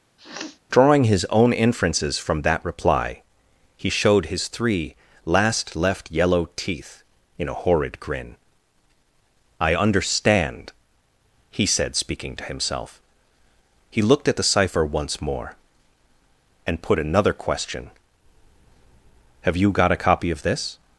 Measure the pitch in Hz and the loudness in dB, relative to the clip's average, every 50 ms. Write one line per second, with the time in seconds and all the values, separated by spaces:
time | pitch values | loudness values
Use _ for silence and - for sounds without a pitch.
0 | _ _ _ _ - - - - - - - _ _ _ - 127 131 147 147 143 | _ _ _ _ -20 -16 -14 -14 -14 -14 -16 _ _ _ 4 6 6 8 6 6
1 | 127 110 104 90 - - - 107 117 123 117 95 113 120 117 - - 85 78 - | 4 4 2 2 0 2 4 4 4 4 4 4 2 2 2 0 -2 -2 -2 -2
2 | - 73 69 - - - 85 78 73 80 80 - - 87 - - - 87 78 64 | -4 -4 -4 -4 -4 -4 -4 0 0 0 0 0 -2 -8 -10 0 2 2 2 2
3 | 58 60 60 - _ _ _ _ _ _ _ _ _ _ _ _ - 98 - - | 0 -6 -10 -14 _ _ _ _ _ _ _ _ _ _ _ _ -6 -4 -4 0
4 | - 107 104 101 87 - 92 85 - - - - 113 117 104 87 76 - - _ | 2 4 4 4 2 0 -6 -8 -8 -8 -6 -4 -2 0 0 -2 -4 -6 -12 _
5 | _ _ _ _ _ 82 85 95 104 107 - - - - - 82 82 95 95 - | _ _ _ _ _ 2 2 2 4 2 0 -2 -6 -6 -4 -2 0 0 0 -2
6 | - - 80 78 87 90 90 87 85 - _ - - - 87 64 - - - - | -8 -6 0 0 2 2 2 2 0 -4 _ -10 -8 -8 -8 -8 -10 -18 -20 -20
7 | _ _ _ _ _ _ _ - 85 69 62 - - 90 87 78 69 65 - - | _ _ _ _ _ _ _ -8 -8 -8 -8 -4 2 2 2 2 2 -4 -8 -12
8 | - - 71 65 60 60 - _ _ _ _ _ _ _ _ _ _ _ _ _ | -10 -8 -8 -8 -8 -14 -18 _ _ _ _ _ _ _ _ _ _ _ _ _
9 | _ _ _ _ _ _ _ _ _ _ _ _ 80 80 85 87 101 107 98 92 | _ _ _ _ _ _ _ _ _ _ _ _ 0 0 0 2 0 2 2 0
10 | - - - - - 110 107 98 80 65 58 55 - - _ _ _ _ _ _ | 0 0 -6 0 2 2 2 2 2 -2 -6 -12 -18 -20 _ _ _ _ _ _
11 | _ _ _ _ _ _ _ _ _ _ - - 107 - - - - 64 69 - | _ _ _ _ _ _ _ _ _ _ -4 -2 -2 0 0 -2 -2 -4 -4 -8
12 | - - 80 - - 67 64 - - - 69 65 - - 71 64 58 - - _ | -6 -6 -8 -8 -8 -12 -12 -12 -12 -12 -8 -8 -6 -6 -6 -8 -10 -12 -18 _
13 | _ _ _ _ _ _ _ _ _ _ _ _ _ _ _ _ _ _ - 113 | _ _ _ _ _ _ _ _ _ _ _ _ _ _ _ _ _ _ -2 0
14 | 104 107 139 - - 143 120 - 95 - - 104 98 90 - 87 80 76 71 78 | 4 4 4 4 4 -2 -2 0 -2 0 2 2 2 2 2 -2 -2 0 -2 -4
15 | 73 69 - - 76 71 69 64 57 - - _ _ _ _ _ _ _ _ _ | -4 -6 -8 -6 -6 -6 -6 -6 -8 -12 -16 _ _ _ _ _ _ _ _ _
16 | _ _ _ _ _ _ _ _ _ _ _ _ _ - 85 80 - - 104 82 | _ _ _ _ _ _ _ _ _ _ _ _ _ -4 -4 -4 0 0 0 2
17 | 76 76 80 101 98 98 82 - - - 73 - - - - 64 62 - - _ | 2 2 2 2 2 2 -2 0 -4 -4 -4 -4 -6 -10 -10 -12 -12 -14 -20 _
18 | _ _ _ _ _ _ _ _ _ _ _ _ _ _ _ _ _ _ _ _ | _ _ _ _ _ _ _ _ _ _ _ _ _ _ _ _ _ _ _ _
19 | _ - _ _ _ _ _ _ - 92 82 90 98 101 92 - 90 90 87 - | _ -20 _ _ _ _ _ _ -4 -2 0 2 0 2 4 2 2 2 2 2
20 | - - 90 - - 85 80 - - - 110 - - - - _ _ _ _ | 2 2 2 2 0 -4 -4 -2 -2 -2 -2 -2 -6 -10 -12 _ _ _ _